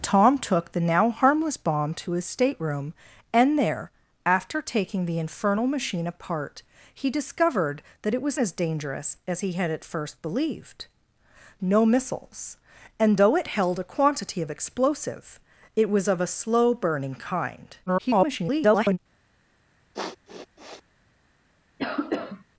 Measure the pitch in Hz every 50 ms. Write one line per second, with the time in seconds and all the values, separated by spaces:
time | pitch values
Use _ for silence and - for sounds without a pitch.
0 | - - - 196 202 240 285 262 - - 196 170 170 - - 175 165 170 165 175
1 | 208 233 220 - 254 262 302 311 320 311 - - _ 170 151 151 147 147 165 -
2 | - - 175 175 175 - - - 247 269 - _ 160 156 147 143 139 147 - _
3 | - - - - _ _ - 233 247 285 302 294 226 156 131 110 - 170 _ _
4 | _ _ _ _ _ 175 185 185 - _ - 311 - - - 226 185 - - 190
5 | 180 170 165 165 160 156 - - - 202 202 208 240 262 294 269 - - - 170
6 | 165 - - _ - - 175 151 143 - _ - _ _ _ - - - _ -
7 | - 269 240 302 277 - - - 330 330 269 214 160 143 143 151 _ - - _
8 | - 208 214 254 247 294 - 311 240 185 - - 175 160 160 151 147 143 135 143
9 | 147 - - _ _ - 175 170 - 190 170 180 185 160 160 - - - - 165
10 | 151 147 - _ - 156 170 254 311 320 208 - - - - - - _ _ _
11 | _ _ _ _ _ _ _ - - - _ _ 190 180 196 214 226 226 233 262
12 | 262 - - - - _ - - - - - _ _ _ - - - - _ -
13 | 220 214 208 180 202 214 277 370 - - - 220 185 180 180 185 180 - - -
14 | 277 285 294 - 202 - - 185 160 143 151 - - - _ 240 254 277 302 -
15 | - 135 - - - - - - _ _ _ _ - - _ 220 220 190 208 202
16 | 180 208 190 170 180 170 - - - 220 226 233 240 240 240 240 196 170 156 143
17 | 135 135 131 - - - 185 170 139 120 110 - - - - - _ 180 180 185
18 | - 254 240 196 294 302 - - 170 165 269 320 285 208 214 196 214 208 190 175
19 | _ _ _ _ _ _ _ _ _ _ _ _ _ _ _ _ _ _ _ -
20 | - - - _ _ _ - - - _ _ _ - - - - _ _ _ _
21 | _ _ _ _ _ _ _ _ _ _ _ _ _ _ _ _ - - - -
22 | 294 - - - - - 202 - - _ _